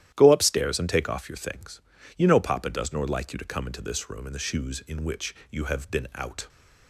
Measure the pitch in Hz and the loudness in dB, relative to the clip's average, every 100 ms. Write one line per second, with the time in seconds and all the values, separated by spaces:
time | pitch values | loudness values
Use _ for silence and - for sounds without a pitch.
0 | _ - 139 147 - 73 71 76 87 85 | _ 8 8 10 4 0 -2 -4 0 0
1 | 78 64 - 78 - 69 - - _ _ | 0 -8 -8 -12 -10 -12 -16 -20 _ _
2 | - - 180 139 - 65 69 - 64 76 | -20 2 6 6 4 -2 -2 -4 -4 -4
3 | 69 67 65 - - - 64 62 - - | -2 -4 -4 -10 -8 -6 -6 -8 -8 -8
4 | - 52 67 67 - 80 65 - - 76 | -8 -12 -10 -8 -4 -4 -4 -8 -8 -6
5 | 78 - - - - 78 76 69 69 73 | -4 -4 -8 -12 -10 -6 -4 -4 -2 -6
6 | 64 - 64 - - _ _ _ | -6 -10 -10 -10 -16 _ _ _